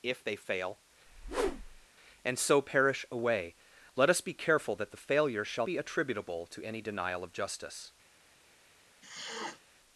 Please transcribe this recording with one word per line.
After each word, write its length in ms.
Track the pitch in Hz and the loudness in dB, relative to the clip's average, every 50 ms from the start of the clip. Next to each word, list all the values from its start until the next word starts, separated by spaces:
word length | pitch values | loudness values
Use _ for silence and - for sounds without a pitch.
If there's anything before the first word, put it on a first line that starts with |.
| - | -2
If 200 | 120 127 - - | -2 -4 -2 -4
they 120 | 113 107 | -6 -6
fail, 440 | - - - 101 92 92 92 104 _ _ _ _ - - - - - - - - 523 453 - - - - - - - - - _ - - - - - | -4 -4 -4 -2 -2 -2 -4 -6 _ _ _ _ -20 -20 -20 -20 -14 -12 -4 0 0 0 0 -2 -6 -12 -14 -16 -20 -20 -20 _ -20 -20 -20 -20 -6
and 160 | _ 123 127 - | _ -4 -2 0
so 220 | - - 151 143 | 4 6 6 6
perish 440 | 135 - - 139 135 139 131 - - - | 6 4 4 4 6 6 4 0 -6 -6
away, 440 | 131 120 117 120 117 101 87 85 - _ - - - - - - _ | -4 0 2 2 2 2 0 -6 -12 _ -20 -20 -20 -20 -20 -8 _
let 140 | 127 131 160 | 4 6 6
us 100 | 175 - | 6 2
be 120 | - 185 | 0 -4
careful 420 | 156 - - - 160 143 - - 104 | -8 -2 2 4 4 4 4 -2 -2
that 140 | - 104 - | -2 -4 -8
the 60 | - | -8
failure 480 | - - - 139 147 151 143 113 104 104 | -18 -2 2 4 4 4 4 2 -2 -4
shall 220 | - - 123 117 | -2 -2 -2 -2
be 120 | 110 - | 0 -2
attributable 720 | 131 156 - - 175 160 131 117 107 95 - 87 85 85 | -4 -4 -2 -2 -2 0 0 -2 -4 -4 -6 -6 -6 -8
to 160 | - - - | -10 -12 -10
any 180 | - 110 110 113 | -8 -8 -8 -6
denial 420 | 107 110 104 98 87 92 90 90 | -6 -4 -4 -2 -2 -2 -2 -4
of 100 | 92 90 | -6 -8
justice. 600 | - - 101 98 - - 85 80 - - - - _ _ - - _ _ _ - - _ - - - _ - - - _ _ - _ _ - - - - - 539 453 440 - - - - - _ _ _ _ _ _ | -4 -4 -4 -4 -4 -10 -10 -12 -12 -14 -16 -18 _ _ -20 -20 _ _ _ -20 -20 _ -20 -20 -20 _ -20 -20 -20 _ _ -20 _ _ -20 -16 -14 -12 -10 -10 -8 -8 -8 -8 -10 -12 -20 _ _ _ _ _ _